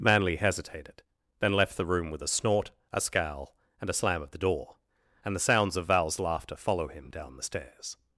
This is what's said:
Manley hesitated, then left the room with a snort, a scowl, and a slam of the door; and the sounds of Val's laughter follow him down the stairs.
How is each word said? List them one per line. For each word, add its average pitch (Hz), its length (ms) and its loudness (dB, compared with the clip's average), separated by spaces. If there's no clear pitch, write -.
Manley 101 340 6
hesitated, 87 640 -4
then 101 120 2
left 98 240 2
the 95 80 0
room 85 240 0
with 78 140 -8
a - 40 -4
snort, - 440 0
a - 80 -2
scowl, 76 560 -4
and 98 100 -6
a 87 40 -2
slam 87 300 0
of 69 80 -14
the - 80 -14
door; 92 380 0
and 101 120 -2
the 90 40 -2
sounds 104 380 2
of 87 80 -4
Val's 90 380 2
laughter 82 340 -2
follow 87 320 -2
him 67 240 -14
down 67 260 -14
the 64 60 -12
stairs. - 540 -10